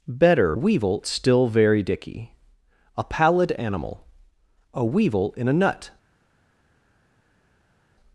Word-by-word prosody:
Better, 170 Hz, +6 st, +3 dB
weevil 200 Hz, -2 st, -1 dB
still 125 Hz, -1 st, +2 dB
very 110 Hz, -2 st, +3 dB
dicky: 115 Hz, +4 st, -9 dB, 0.6 s
a -, -, -4 dB
pallid 165 Hz, +1 st, +2 dB
animal: 105 Hz, -, -8 dB, 0.7 s
a 120 Hz, -, -3 dB
weevil 185 Hz, -, -1 dB
in 125 Hz, 0 st, -4 dB
a 135 Hz, -, +1 dB
nut. 195 Hz, +4 st, -1 dB
130 Hz, 95 wpm, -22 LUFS, 115-175 Hz, 0.7 s, Better